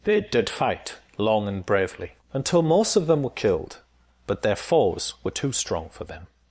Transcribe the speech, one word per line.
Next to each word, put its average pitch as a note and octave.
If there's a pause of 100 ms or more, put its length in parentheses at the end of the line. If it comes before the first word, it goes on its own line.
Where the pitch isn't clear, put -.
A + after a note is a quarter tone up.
They G3+
did A#2+
fight - (200)
long G#2+
and G2
bravely, F#2+ (200)
until D3+
most E3+
of F3
them D#3
were C3
killed, - (440)
but -
their G#2
foes - (100)
were -
too C#3
strong E2
for -
them. E2 (240)